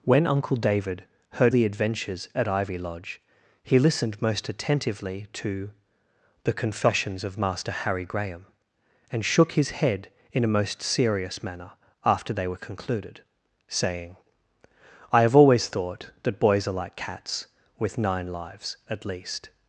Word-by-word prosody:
When 130 +6 +6
uncle 140 -3 +1
David 100 -4 0 0.3
heard 120 0 +5
the 120 -1 +5
adventures 105 -3 -2
at 125 -4 0
Ivy 95 -1 -1
Lodge, 85 -1 -9 0.4
he 130 - +5
listened 125 -8 +2
most 110 -2 -1
attentively 105 - -3
to 100 -1 -5 0.7
"the - - +1
confessions 105 -3 0
of 100 0 -7
Master 95 -3 -2
Harry 90 -1 -2
Graham," 95 -1 -6 0.6
and 110 -2 -2
shook 165 +9 +5
his 145 -3 +2
head 95 +1 -1 0.2
in 130 -3 +1
a 110 -2 +2
most 105 -1 -1
serious 100 -8 0
manner 90 0 -10 0.3
after 115 - +2
they 95 -3 -2
were 90 0 -8
concluded, - - -6 0.5
saying, 90 0 -2 1.0
"I 120 - +8
have 115 +4 +4
always 135 -7 +10
thought 90 0 -6
that - - -2
boys 100 0 +4
are 100 - -2
like 90 -2 -6
cats, - - -6 0.3
with - - -3
nine 95 -5 -1
lives 85 -1 -8
at - - -7
least! 90 -1 -7
100 Hz, 145 wpm, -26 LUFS, 95-115 Hz, 1.0 s, always